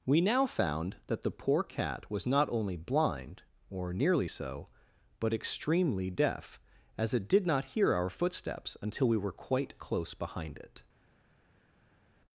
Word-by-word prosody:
We 140 Hz, +5 st, +6 dB
now 235 Hz, +10 st, +5 dB
found 80 Hz, -, -1 dB
that -, -, -2 dB
the -, -, 0 dB
poor -, -, +1 dB
cat -, -, -4 dB
was 105 Hz, -1 st, -3 dB
not 140 Hz, +3 st, +4 dB
only 105 Hz, -6 st, -1 dB
blind, 80 Hz, -1 st, -1 dB, 0.3 s
or 90 Hz, -2 st, -4 dB
nearly 140 Hz, -, +3 dB
so, -, -, -5 dB, 0.5 s
but 110 Hz, 0 st, 0 dB
extremely 130 Hz, -, +1 dB
deaf, 90 Hz, -, -1 dB, 0.4 s
as 110 Hz, +1 st, 0 dB
it 110 Hz, -6 st, +1 dB
did 200 Hz, -1 st, +6 dB
not 140 Hz, -5 st, +2 dB
hear 205 Hz, +9 st, +3 dB
our 90 Hz, +1 st, +1 dB
footsteps 175 Hz, -, -3 dB
until 105 Hz, +5 st, +1 dB
we 115 Hz, -, +4 dB
were 100 Hz, -3 st, -2 dB
quite 130 Hz, +1 st, -2 dB
close -, -, -3 dB
behind 80 Hz, -2 st, -7 dB
it. -, -, -17 dB
115 Hz, 150 wpm, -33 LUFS, 95-150 Hz, 0.5 s, We